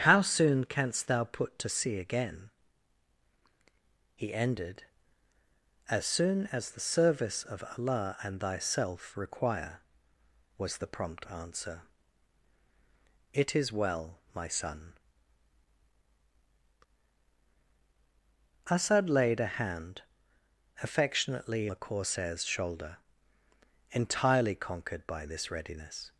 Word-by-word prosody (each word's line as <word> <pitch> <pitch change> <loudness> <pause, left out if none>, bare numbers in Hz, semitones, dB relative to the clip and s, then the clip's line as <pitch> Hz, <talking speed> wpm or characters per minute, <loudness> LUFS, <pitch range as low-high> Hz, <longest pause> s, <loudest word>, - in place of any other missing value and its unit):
"How 195 +4 +12
soon 150 -8 +5
canst 130 -3 0
thou 120 -2 +2
put 120 - -5
to - - -3
sea 100 - +1
again?" 105 +1 -3 1.7
he 105 - -6
ended 110 -5 -2 1.1
"As - - +2
soon 195 +3 +3
as - - -4
the - - -16
service 160 - +3
of - - -10
Allah 120 -6 -1
and 95 -2 -7
thyself 90 -2 -2
require," 80 +1 -3 0.8
was - - -4
the - - -5
prompt 80 0 -7
answer. 85 -3 -8 1.5
"It 140 +1 +2
is 140 -5 +3
well, 85 -6 -2 0.2
my - - -6
son." 80 +3 -4 3.7
Asad 185 +3 +5
laid 125 -6 +5
a 120 0 -1
hand, 90 -3 -5 0.8
affectionately 115 -5 +1
the 95 -3 -6
corsair's 95 -5 -2
shoulder, 85 -4 -3 0.9
entirely 125 -1 +4
conquered 90 -2 -7
by 80 -2 -6
this 80 0 -5
readiness. 75 -1 -9
105 Hz, 95 wpm, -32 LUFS, 85-130 Hz, 3.7 s, How